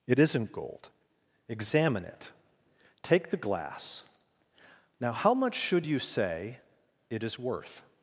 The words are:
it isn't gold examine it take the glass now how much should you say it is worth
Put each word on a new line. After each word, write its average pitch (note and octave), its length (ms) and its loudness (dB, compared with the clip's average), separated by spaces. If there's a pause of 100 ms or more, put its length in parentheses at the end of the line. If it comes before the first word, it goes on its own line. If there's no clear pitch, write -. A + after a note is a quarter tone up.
it B2+ 120 4
isn't D3 320 4
gold - 380 -10 (580)
examine A2+ 580 2
it - 260 -16 (720)
take F3 260 4
the G3+ 80 0
glass F2+ 680 -6 (960)
now A#2+ 120 -2
how G3+ 220 4
much C4 220 2
should F3 320 0
you D3+ 140 0
say G2+ 600 -4 (500)
it A2+ 140 -4
is A2+ 160 -6
worth B2 440 -8 (200)